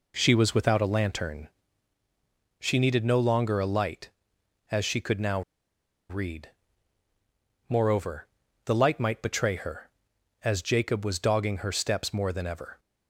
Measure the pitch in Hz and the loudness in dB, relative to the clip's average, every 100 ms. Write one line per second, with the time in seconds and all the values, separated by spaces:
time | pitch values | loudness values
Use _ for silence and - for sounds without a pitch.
0 | _ - - 117 110 113 113 107 101 107 | _ 0 4 4 4 2 2 2 2 0
1 | 101 - 85 76 78 _ _ _ _ _ | 0 -2 -8 -8 -16 _ _ _ _ _
2 | _ _ _ _ _ _ - 131 131 123 | _ _ _ _ _ _ 0 2 4 2
3 | 117 123 120 117 113 104 95 101 98 80 | 2 4 4 2 2 0 0 0 -2 -6
4 | - _ _ _ _ _ _ 107 101 120 | -18 _ _ _ _ _ _ -4 -2 -4
5 | - 101 104 98 92 _ _ _ _ _ | -2 -2 0 -2 -6 _ _ _ _ _
6 | _ 95 92 80 76 _ _ _ _ _ | _ -6 -6 -8 -16 _ _ _ _ _
7 | _ _ _ _ _ _ _ 117 110 104 | _ _ _ _ _ _ _ 2 2 2
8 | 92 76 - _ _ _ - 113 135 151 | -2 -12 -16 _ _ _ -2 4 4 2
9 | 113 110 113 - 110 92 82 76 - _ | -2 -2 -4 0 -2 -2 -8 -12 -18 _
10 | _ _ _ _ 113 98 - 117 117 110 | _ _ _ _ -2 -2 0 0 0 -2
11 | 104 92 113 107 104 98 101 - - 101 | -2 0 2 2 0 -4 -4 -4 -2 -2
12 | - 101 98 90 87 82 - - _ _ | -2 -2 -2 -2 -6 -8 -12 -18 _ _